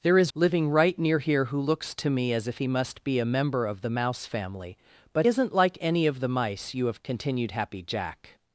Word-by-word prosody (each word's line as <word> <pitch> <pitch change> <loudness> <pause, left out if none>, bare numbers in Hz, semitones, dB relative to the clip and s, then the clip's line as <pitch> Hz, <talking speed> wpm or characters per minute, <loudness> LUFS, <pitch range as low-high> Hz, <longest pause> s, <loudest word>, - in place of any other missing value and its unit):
"There 175 +3 +6
is 180 -7 +5
living 170 -1 +3
right 160 +4 +4
near 160 -1 +2
here 140 -1 +2
who 140 +3 -3
looks 155 +3 -1
to 145 - -2
me 125 -2 0
as 115 +1 -2
if 125 - -6
he 135 - -2
must 130 -1 -3
be 130 -3 +1
a - - -1
member 130 -1 0
of 105 -2 -7
the 120 - -3
Mouse 120 +1 -2
family, 95 -4 -8 0.4
but 155 - +3
isn't 240 -1 +3
like 185 -1 +4
any 165 -1 +2
of 140 -4 0
the 130 - -1
Mice 125 -3 -3
you 125 -1 -1
have," 115 - -4
continued 125 -3 -3
Happy 105 -2 -5
Jack. 85 - -7
130 Hz, 230 wpm, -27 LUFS, 120-155 Hz, 0.4 s, There